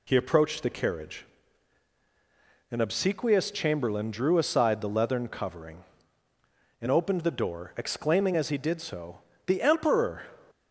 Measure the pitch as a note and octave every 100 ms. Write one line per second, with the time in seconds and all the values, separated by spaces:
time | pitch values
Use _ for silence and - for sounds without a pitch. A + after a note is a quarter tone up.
0 | - B2+ B2 D#3 D#3 - A#2+ - A2+ E2+
1 | D2+ - - _ _ _ _ _ _ _
2 | _ _ _ _ _ _ _ A#2 A2 -
3 | F#3+ G3+ A#3+ G3+ - - D#3 D3+ A#2+ G#2
4 | A2 G#2 C3+ F3 D3+ C#3 A#2 G#2+ G#2 G#2+
5 | A2+ B2+ A#2+ - G2 E2+ D#2+ E2 - _
6 | _ _ _ _ _ _ _ _ A#2 D3
7 | F3+ F#3 D#3+ B2 G2+ E2+ F2 - - -
8 | D3+ F3 G3 F3 C#3+ C#3+ C#3+ E3 - F2+
9 | E2+ - _ _ - F#3+ B3+ D#4+ D#4 G#3
10 | G#2 E2+ - - - _ _